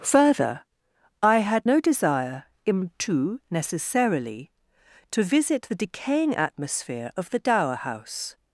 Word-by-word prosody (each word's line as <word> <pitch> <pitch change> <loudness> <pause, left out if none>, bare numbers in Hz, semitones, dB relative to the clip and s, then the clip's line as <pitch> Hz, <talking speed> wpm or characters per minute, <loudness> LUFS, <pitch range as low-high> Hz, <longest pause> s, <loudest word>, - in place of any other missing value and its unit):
Further, 285 0 +4 0.6
I 215 +2 +7
had 220 +2 +1
no 270 +6 +6
desire 140 - 0 0.2
im 190 -4 0
tu 195 - -1
necessarily 160 - -1 0.6
to 220 - +1
visit 295 - +1
the 225 - -4
decaying 275 - -1
atmosphere 140 -5 -3
of 185 -2 -6
the 245 - 0
Dower 215 - +2
House. 110 -2 -7
205 Hz, 120 wpm, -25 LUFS, -, 0.6 s, I